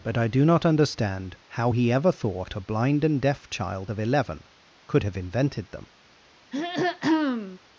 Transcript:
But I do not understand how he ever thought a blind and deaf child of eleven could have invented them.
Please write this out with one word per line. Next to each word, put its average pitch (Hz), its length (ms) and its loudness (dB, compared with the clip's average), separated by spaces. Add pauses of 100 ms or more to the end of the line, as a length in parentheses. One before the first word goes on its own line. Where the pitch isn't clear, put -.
But 113 140 -2
I 117 100 2
do 127 180 4
not 165 200 4
understand 104 720 0 (120)
how 120 240 0
he 117 200 2
ever 151 200 2
thought 92 440 -6
a 104 60 -8
blind 127 420 0
and 151 160 2
deaf 135 300 -2
child 95 420 -6
of 101 80 -4
eleven 110 460 -2 (420)
could - 160 2
have 95 140 -4
invented 98 560 -2
them. - 180 -16 (1900)